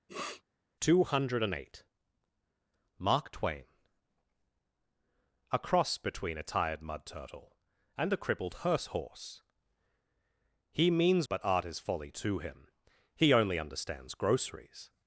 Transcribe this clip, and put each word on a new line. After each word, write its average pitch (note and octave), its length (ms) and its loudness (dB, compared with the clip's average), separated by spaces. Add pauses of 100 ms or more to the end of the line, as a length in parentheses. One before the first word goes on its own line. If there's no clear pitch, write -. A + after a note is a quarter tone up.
(800)
Two F3 220 6
hundred C3 400 2 (100)
eight C#2+ 300 -10 (1160)
Mark A2 340 2
Twain D2+ 320 -4 (1900)
"A B2+ 80 2
cross - 380 2
between F2 400 -6
a D#2+ 60 -10
tired D#2+ 380 -2
mud D#2 240 -8
turtle - 520 -14 (400)
and G3 160 0
a F#3 40 0
crippled - 460 -2
hearse E3+ 240 0
horse." - 560 -8 (1300)
"He E3+ 180 2
means E3+ 400 4
but - 160 -4
art F#2 220 2
is E2 140 -8
folly D2+ 320 -4
to G2+ 260 -2
him; D2 300 -8 (480)
he D3+ 180 6
only G#2 240 4
understands D2 560 -8
groceries." - 760 -2 (160)